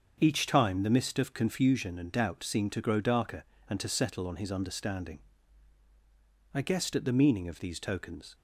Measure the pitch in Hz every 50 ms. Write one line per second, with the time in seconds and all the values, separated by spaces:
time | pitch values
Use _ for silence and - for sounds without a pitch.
0 | _ _ _ - - 151 143 - - - - 143 120 98 92 95 98 107 117 127
1 | - - - - 127 - _ - 117 107 - - 131 131 135 113 - 92 87 87
2 | 87 87 - 120 - 85 85 _ - - - 113 101 101 - 113 110 117 107 104
3 | 101 123 120 120 110 - - 87 - _ _ _ - - 107 98 - 104 - -
4 | 135 107 - - 92 90 87 82 107 92 98 95 98 95 - - - 110 95 92
5 | 90 - - - - - _ _ _ _ - - - - _ _ _ _ _ _
6 | _ _ _ _ _ _ _ _ _ _ - 139 139 - 185 180 - - - 135
7 | - - 120 127 143 151 117 95 87 87 80 - - 90 82 - - - 98 87
8 | - - 80 71 - - - _